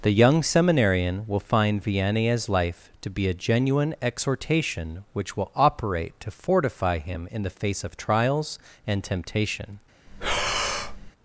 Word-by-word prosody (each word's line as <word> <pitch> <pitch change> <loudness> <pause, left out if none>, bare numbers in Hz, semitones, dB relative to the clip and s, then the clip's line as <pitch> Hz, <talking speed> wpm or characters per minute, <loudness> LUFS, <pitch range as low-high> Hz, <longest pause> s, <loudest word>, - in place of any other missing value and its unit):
The 105 - +4
young 120 +9 +7
seminarian 105 - +3
will 100 0 -1
find 105 -1 +1
Vianney's 110 +4 +1
life 90 -3 -1
to - - -7
be 95 0 -2
a 90 - -1
genuine 135 - +1
exhortation 120 - -2
which 100 0 -6
will 100 - -3
operate 110 - +1
to 110 - -9
fortify 95 - 0
him 85 +2 -9
in 110 -3 -5
the 95 - -4
face 100 0 -4
of - - -10
trials 135 +8 +1 0.3
and 100 -2 -1
temptation. 100 +2 -4
105 Hz, 135 wpm, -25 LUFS, 95-120 Hz, 0.3 s, young